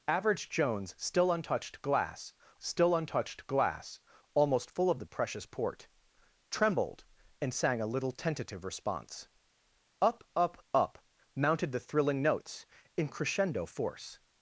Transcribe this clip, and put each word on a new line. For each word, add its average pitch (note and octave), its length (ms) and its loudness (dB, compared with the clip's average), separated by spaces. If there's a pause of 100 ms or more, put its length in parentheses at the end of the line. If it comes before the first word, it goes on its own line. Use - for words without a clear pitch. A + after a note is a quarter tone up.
Average F#3+ 420 0
Jones' A2 480 0
still F3+ 340 2
untouched - 520 -2
glass A#2 500 -2 (260)
still F3 360 2
untouched - 540 -2
glass, G2+ 520 0 (340)
almost D3 400 2
full F#3 160 2
of C#3+ 100 0
the G2+ 60 -8
precious - 380 -4
port, - 440 -6 (640)
trembled E3 540 0 (380)
and C3 100 -2
sang B2+ 300 0
a G#2+ 40 0
little B2+ 240 -2
tentative B2+ 540 -6
response. F2+ 640 -6 (720)
Up A#3 240 2 (100)
up E3+ 300 0 (100)
up B2+ 260 4 (360)
mounted D3 360 0
the B2 80 -2
thrilling C#3+ 420 0
notes, - 420 -2 (320)
in D3+ 140 0
crescendo C#3 560 -2
force. - 540 -6 (220)